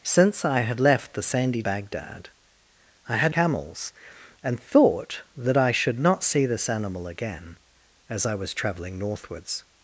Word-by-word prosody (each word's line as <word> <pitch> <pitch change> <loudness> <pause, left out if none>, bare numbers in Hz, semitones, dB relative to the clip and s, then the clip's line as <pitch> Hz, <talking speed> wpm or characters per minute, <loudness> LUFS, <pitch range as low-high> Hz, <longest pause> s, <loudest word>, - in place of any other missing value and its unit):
Since 195 +3 +4
I 135 -7 +2
had 120 +1 -3
left 140 0 +4
the - - -5
sandy 125 -2 0
Baghdad, 100 0 -6 0.8
I - - 0
had 160 0 +3
camels, 165 -2 -1 0.5
and 125 -2 -3
thought 465 - +4
that 130 +1 0
I 130 -3 +5
should 120 +1 +1
not 180 +6 +3
see 140 -3 +3
this 115 0 -2
animal 100 -6 -4
again, 85 -2 -9 0.5
as - - -1
I 105 - -1
was 95 -1 -5
travelling 95 -2 -5
northwards. 105 +1 -7
120 Hz, 155 wpm, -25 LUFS, 100-140 Hz, 0.8 s, I